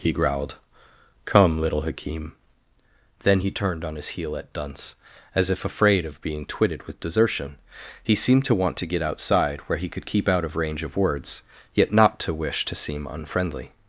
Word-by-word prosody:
he - - +2
growled. 70 +1 -2 0.7
"Come, 85 -6 +5
little 80 -1 -1
hakim!" 80 0 -7 0.9
Then 100 -1 +4
he 100 +1 -2
turned 90 -5 -3
on 80 -2 -6
his 75 - -4
heel - - -6
at - - -12
dunce, 70 -2 -5 0.4
as 95 0 +4
if 95 - -2
afraid 100 -5 +3
of 75 -1 -11
being 75 -1 -6
twitted - - -2
with - - -12
desertion. 80 -7 0 0.4
He 110 -2 +3
seemed 130 +5 +7
to 120 -4 +4
want 95 -2 -1
to 90 - 0
get 85 0 -2
outside, 75 -1 +1
where - - -1
he - - -6
could - - -9
keep 105 -1 0
out 90 -3 +2
of 80 - -9
range 80 -2 -3
of - - -8
words, 90 -9 +1 0.3
yet - - +3
not 110 0 +6
to 80 - -1
wish 80 -1 -1
to - - -3
seem 75 -1 0
unfriendly. 75 -1 -5
80 Hz, 190 wpm, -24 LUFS, 75-95 Hz, 0.9 s, seemed